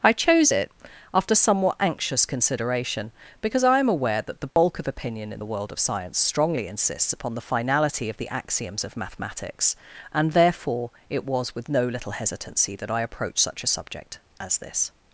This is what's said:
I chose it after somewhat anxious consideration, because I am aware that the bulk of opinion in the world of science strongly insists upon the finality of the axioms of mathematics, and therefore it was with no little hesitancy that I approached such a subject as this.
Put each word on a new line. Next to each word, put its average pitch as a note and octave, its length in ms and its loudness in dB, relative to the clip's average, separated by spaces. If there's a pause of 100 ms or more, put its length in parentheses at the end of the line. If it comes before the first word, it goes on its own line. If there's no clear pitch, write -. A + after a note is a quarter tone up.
I A3+ 100 6
chose E4 380 4
it G2 220 0 (420)
after - 220 2
somewhat G#2+ 460 4
anxious G2+ 440 0
consideration, A#2+ 840 -2 (300)
because B3+ 220 0
I B3+ 160 6
am C4+ 100 4
aware B2 320 2
that - 200 -10
the C#3 60 -6
bulk E3+ 320 2
of D#3 80 -4
opinion A2 460 -6
in G#2+ 80 -10
the G#2+ 60 -8
world G#2 280 -4
of - 80 -8
science F#2+ 400 -2
strongly D3 480 0
insists - 460 -2
upon A#2 220 -6
the A#2 80 -6
finality C3 640 0
of G#2+ 80 -6
the A#2 120 -6
axioms A2 560 -4
of - 120 -10
mathematics, - 800 -4 (360)
and D#3 200 2
therefore D3 580 4 (180)
it B2 160 -2
was B2+ 300 -2
with A#2 140 -8
no B2+ 180 4
little A#2+ 260 -4
hesitancy - 640 -4
that G#2+ 140 -8
I A#2 120 0
approached - 380 -4
such - 220 0
a A#2+ 60 -2
subject - 500 -8 (220)
as - 180 -4
this. - 320 -6 (240)